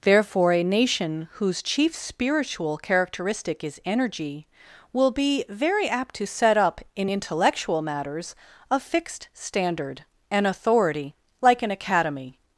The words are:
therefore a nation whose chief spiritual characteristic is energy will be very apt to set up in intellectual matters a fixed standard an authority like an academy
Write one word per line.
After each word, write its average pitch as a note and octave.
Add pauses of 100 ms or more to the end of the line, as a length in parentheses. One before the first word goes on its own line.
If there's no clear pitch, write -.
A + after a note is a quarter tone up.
therefore G3
a F3
nation F3
whose F#3+
chief D#4+
spiritual B3
characteristic F#3
is D3+
energy E3+ (460)
will C4
be C#4
very D#4+
apt B3+
to G#3
set A3
up F#3+ (160)
in G3
intellectual G3
matters D3 (360)
a F#3
fixed -
standard E3 (260)
an G3+
authority F3+ (260)
like B3
an G#3
academy D#3 (200)